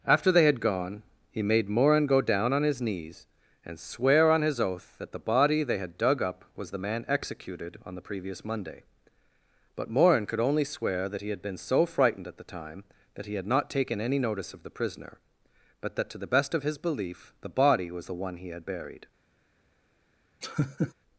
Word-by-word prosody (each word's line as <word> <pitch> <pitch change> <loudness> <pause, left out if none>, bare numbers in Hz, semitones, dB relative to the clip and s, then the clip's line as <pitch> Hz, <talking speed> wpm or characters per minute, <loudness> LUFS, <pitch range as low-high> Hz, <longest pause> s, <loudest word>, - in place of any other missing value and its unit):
After 185 - +6
they 175 -3 +7
had 145 -5 +5
gone 100 -1 -2 0.3
he 110 -3 -4
made 110 0 +2
Moran 145 +7 +5
go 135 -1 +5
down 120 +2 +1
on 140 +1 +2
his 145 -4 0
knees 90 -8 -6 0.4
and 85 -1 -11
swear 140 - +4
on 160 0 +4
his 150 -4 0
oath 90 -5 -3
that - - -10
the - - -8
body 145 +7 +3
they 125 - -1
had 90 -3 -8
dug 130 +5 +2
up 90 -1 -4
was - - -9
the 100 - -6
man 110 +5 -4
executed 85 - -4
on 90 - -11
the 90 - -10
previous 95 0 -8
Monday; 110 -2 -7 0.9
but - - -7
Moran 135 -2 +6
could 115 +2 -4
only 145 +6 +3
swear 115 -11 -3
that 100 0 -7
he 105 - -8
had 105 - -5
been 100 -3 -6
so 135 +6 +3
frightened 140 -9 +1
at - - -12
the - - -16
time 90 +3 -11 0.3
that 100 - -9
he 105 - -7
had 95 -2 -4
not 135 +6 +2
taken 135 -7 -1
any 130 +5 0
notice 110 -8 -3
of - - -17
the - - -12
prisoner, - - -7 0.6
but - - -6
that - - -2
to - - -12
the - - -10
best 140 +4 +3
of 155 -4 0
his 150 0 -2
belief 135 - -5
the - - -9
body 130 -10 +4
was 90 -1 -9
the 95 - -7
one 90 0 -6
he 90 +1 -12
had 85 -1 -10
buried. - - -9
110 Hz, 205 wpm, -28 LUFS, 95-140 Hz, 0.9 s, they